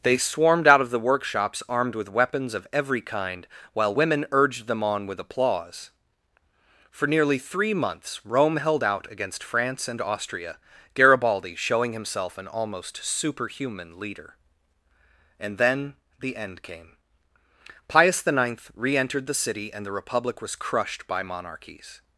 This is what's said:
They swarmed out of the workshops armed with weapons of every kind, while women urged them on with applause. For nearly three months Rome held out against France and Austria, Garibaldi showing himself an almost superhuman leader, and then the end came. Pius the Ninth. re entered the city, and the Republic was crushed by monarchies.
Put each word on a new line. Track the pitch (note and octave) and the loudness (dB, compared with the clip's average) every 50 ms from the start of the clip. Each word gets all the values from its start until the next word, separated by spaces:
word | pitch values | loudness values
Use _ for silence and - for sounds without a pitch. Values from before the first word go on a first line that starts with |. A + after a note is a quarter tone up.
| - | 4
They | B2 B2+ | 4 4
swarmed | B2+ - - - D3+ D#3+ E3 E3 E3+ D#3 | 4 2 -2 0 4 6 6 6 6 8
out | D3+ C#3+ C3+ | 8 8 8
of | C3 A#2 | 6 2
the | B2 A#2 | -2 0
workshops | A2+ B2 C3+ C3 - - - G#2+ G#2 G#2 - - - - | 2 2 2 2 0 -4 -2 -2 -2 -2 -4 -8 -6 -2
armed | B2 A#2+ B2 B2 A2 | 0 0 0 0 -2
with | A2 G#2 G2+ | -4 -6 -2
weapons | F#2+ A#2 B2 - - C#3 C3 B2 G#2+ | 2 2 2 2 2 -6 -4 -4 -6
of | G2 F#2+ - - | -6 -8 -2 -2
every | D3 C#3+ C3+ C3 A#2 | -2 0 0 -4 -4
kind, | - - A2+ G#2 F#2+ F#2 F2+ F2+ F2 _ - - - - _ | -4 -6 -6 -4 -4 -4 -6 -10 -14 _ -20 -20 -20 -8 _
while | A2 G#2+ G#2 G#2 | 0 0 2 4
women | C3 D#3+ D#3+ D3+ C#3+ D3 - | 2 2 4 2 0 0 2
urged | - C3+ C#3+ C#3 A#2+ A#2+ A2 | 4 4 4 4 2 -6 -4
them | A2+ A#2 A2 G#2+ | -4 -2 0 0
on | G#2 G#2 G2+ G2+ | 0 0 0 -2
with | G2 G2 F2+ | -6 -8 -8
applause. | F#2 _ - B2+ B2+ B2+ G2+ F2 E2+ F2 - - - - _ _ _ _ _ _ _ _ _ _ _ _ _ _ _ _ _ _ _ _ | -10 _ -2 0 2 2 2 0 -4 -8 -14 -16 -16 -18 _ _ _ _ _ _ _ _ _ _ _ _ _ _ _ _ _ _ _ _
For | _ - D3 | _ -2 0
nearly | C#3+ D#3 D#3+ D3+ C#3+ C#3+ B2+ | 2 4 4 4 4 2 0
three | - - - F#3 G#3 A3 G#3+ | -2 -6 -4 -2 0 0 0
months | F3+ B2+ G2 E2+ G#2+ - - - - _ | 0 0 -2 -4 -6 -12 -14 -14 -14 _
Rome | G#2 A2+ C3 D3 D#3 D#3+ | 0 4 4 4 4 4
held | D3 C#3+ D#3+ D#3 C#3+ A#2+ | 0 0 0 0 2 2
out | G#2 G2+ F#2+ - - | 0 0 -2 -6 -12
against | A2+ G2 G#2 F#2+ - - - | -10 -8 -8 -8 -8 -12 -10
France | - - A#2+ A#2+ B2+ C3 - - | -2 0 0 0 0 -4 -6 -8
and | - A#2 A#2 | -8 -6 -6
Austria, | A2 G2+ G#2 G2+ - - - F2+ E2+ E2+ D#2+ _ _ _ - - - _ _ | -4 -4 -4 -4 -6 -10 -10 -10 -10 -10 -12 _ _ _ -20 -20 -20 _ _
Garibaldi | - C3 C3 C3+ B2 B2 A#2 G#2 F#2+ F2+ F2+ E2+ | 6 8 8 8 8 4 2 2 0 -2 -8 -10
showing | - - - A#2+ A2+ B2 A#2+ A2+ | -8 -2 0 0 0 0 0 -4
himself | A2+ G#2+ - - G#2 F#2+ F2+ - | -8 -8 -6 -6 -6 -6 -6 -8
an | - F#2+ | -12 -14
almost | F#2+ - A2+ A2+ G#2+ G2+ F2+ - - - | -8 -6 -6 -6 -4 -6 -10 -10 -12 -14
superhuman | - - - - - - D#3 C#3 - A#2+ G#2 - - C#3 B2+ G#2+ F#2 F2 E2+ E2+ F2+ | -10 -8 -6 -6 -4 -4 -4 -4 -4 -8 -8 -6 -8 -8 -6 -6 -8 -12 -14 -12 -10
leader, | G#2 G#2 G2 - D#2 - - _ _ _ _ _ _ _ _ _ _ _ _ _ _ _ _ _ _ _ _ _ | -10 -10 -10 -12 -16 -20 -20 _ _ _ _ _ _ _ _ _ _ _ _ _ _ _ _ _ _ _ _ _
and | G#2 G#2 G2+ | -8 -8 0
then | F#2+ A#2+ B2 C3 C#3 C#3+ C#3+ C#3 _ _ _ _ _ | 2 2 2 2 0 -4 -8 -12 _ _ _ _ _
the | - C3 B2 | -8 -8 -6
end | A2 G#2+ F#2+ F#2 E2+ - | -6 -10 -10 -12 -14 -14
came. | - F2 E2 E2+ E2 _ _ _ _ _ _ _ _ _ _ _ _ _ _ _ - - - _ | -16 -16 -16 -18 -20 _ _ _ _ _ _ _ _ _ _ _ _ _ _ _ -20 -20 -20 _
Pius | - - D#3 E3+ F#3 F3 - | 4 6 6 6 6 4 2
the | - E3+ | 0 0
Ninth. | D3 C3+ B2 A#2+ A#2 A2 - - - | 2 2 2 0 -2 -10 -12 -20 -8
re | G2+ A#2 C3 C#3+ | -4 -2 0 2
entered | C#3 C3 B2+ - C#3 C3 | 2 0 0 -2 -4 -4
the | C#3 C#3+ | -2 -4
city, | - - A#2+ G#2 G#2 G#2 G#2+ - | -2 -2 -2 -4 -6 -8 -10 -10
and | G#2 G#2 | -10 -8
the | G2 | -6
Republic | G2+ G2 - - - B2 A#2+ B2 A2+ - | -6 -6 -6 -2 -2 0 0 -2 -6 -6
was | A2+ G2+ - | -10 -10 -8
crushed | - - - - A#2 G2+ - - - - | -8 -6 0 0 0 0 0 -6 -10 -6
by | - F#2 F#2 F#2 | -4 -4 -4 -4
monarchies. | F#2 F2+ F2 F2+ F2 D#2 - - - D#2+ D#2+ - - - - _ _ _ | -6 -8 -10 -8 -10 -14 -14 -16 -20 -20 -20 -20 -20 -20 -20 _ _ _